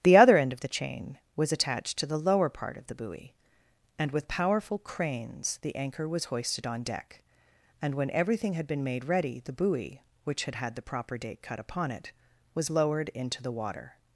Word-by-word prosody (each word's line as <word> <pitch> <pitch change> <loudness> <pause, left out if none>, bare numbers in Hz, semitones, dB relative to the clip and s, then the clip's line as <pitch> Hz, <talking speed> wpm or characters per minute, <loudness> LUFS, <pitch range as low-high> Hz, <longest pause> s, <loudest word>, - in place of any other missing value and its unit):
The 180 +1 +12
other 245 +4 +13
end 135 -3 +3
of 125 -1 -8
the - - -4
chain 65 -2 -5 0.2
was 155 0 +1
attached 135 -6 +1
to 155 - +1
the 155 +1 -1
lower 185 +1 +4
part - - -8
of - - -16
the - - -9
buoy, - - -11 0.6
and 155 -1 +1
with 150 +1 -2
powerful 205 +3 +1
cranes 135 - -3
the - - -5
anchor 135 +4 -4
was 170 +1 -1
hoisted 120 0 -2
on 115 0 -4
deck, 120 -1 -7 0.6
and 145 -1 -1
when 140 0 -1
everything 210 - +1
had 165 -1 -3
been 145 -2 -2
made 125 -1 -3
ready 150 -8 0
the 140 - -8
buoy, 160 -3 -1 0.2
which 145 -3 -2
had 140 - -6
had 115 -1 -5
the - - -8
proper 125 -1 -6
date - - -10
cut - - -8
upon - - -4
it, - - -11 0.4
was 160 -1 0
lowered 155 -1 +2
into 130 0 -5
the 125 - -4
water. 110 -4 -7
145 Hz, 205 wpm, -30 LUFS, 125-165 Hz, 0.6 s, other